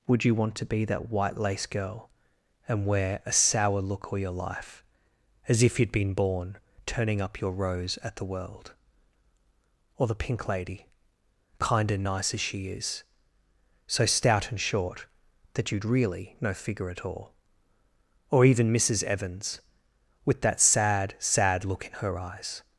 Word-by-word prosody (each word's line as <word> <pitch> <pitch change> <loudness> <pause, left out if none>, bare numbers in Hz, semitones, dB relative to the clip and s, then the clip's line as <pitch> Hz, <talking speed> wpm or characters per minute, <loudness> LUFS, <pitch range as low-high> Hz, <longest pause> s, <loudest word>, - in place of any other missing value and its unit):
Would 125 -2 +3
you 120 - +6
want 110 0 -1
to - - -5
be 110 -1 -1
that 110 - -4
white 100 -3 -1
lace 100 -3 -2
girl 95 -2 -7 0.6
and 105 -4 -1
wear 100 -1 0
a - - -6
sour 100 -1 +5
look 100 +1 -7
all 100 - -3
your 95 -2 -4
life, 90 +1 -9 0.6
as 120 -1 +4
if 120 0 +5
you'd 120 - +3
been 100 -3 0
born 95 0 -2 0.3
turning 110 -5 -1
up 95 +2 -7
your 95 -3 -3
rose 90 -1 -3
at 115 -2 -8
the - - -8
world? 95 -1 -10 1.2
Or 130 - +1
the 115 - -2
pink 120 -6 -5
lady, 95 0 -6 0.7
kind 110 -2 +2
and 100 -2 -2
nice 95 +1 -1
as 110 - -4
she 95 -1 -3
is, 100 - -5 0.8
so - - +2
stout 105 +3 +4
and 105 - -6
short 90 -2 -2 0.5
that - - -3
you'd 105 0 -3
really 110 -6 -1
no - - -2
figure 100 -4 -7
at 90 - -10
all? - - -10 1.0
Or 130 -3 +8
even 120 -3 +6
Missus 115 -3 +4
Evans, 95 0 -4 0.6
with - - +1
that - - +2
sad, 105 -2 +6
sad 95 +1 +3
look 95 -1 -5
in - - -14
her - - -4
eyes? - - -9
100 Hz, 165 wpm, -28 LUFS, 95-110 Hz, 1.2 s, Or